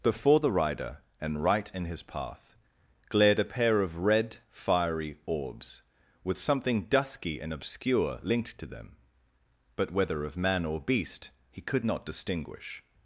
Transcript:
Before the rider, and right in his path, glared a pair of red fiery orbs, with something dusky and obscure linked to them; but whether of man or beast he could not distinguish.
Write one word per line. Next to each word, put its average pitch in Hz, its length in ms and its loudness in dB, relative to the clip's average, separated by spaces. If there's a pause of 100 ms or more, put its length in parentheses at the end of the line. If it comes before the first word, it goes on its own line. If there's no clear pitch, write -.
Before 143 360 4
the 151 120 2
rider, 76 460 0 (220)
and 76 240 -2
right 101 320 2
in 90 100 -4
his 85 160 -6
path, - 540 -10 (540)
glared 104 280 8
a 104 80 2
pair 113 360 2
of 82 160 -2
red 107 400 2 (120)
fiery 82 680 -2 (100)
orbs, 65 560 -6 (400)
with 90 160 -2
something 123 460 0
dusky 135 540 0
and 80 140 -6
obscure 80 720 -2
linked 117 360 -2
to - 60 -8
them; 57 300 -14 (800)
but 98 160 -2
whether 85 320 0
of 78 120 -6
man 90 300 0
or 78 160 -2
beast 101 480 -2 (220)
he 98 100 -14
could 117 240 -2
not 101 200 -2
distinguish. - 760 -6 (220)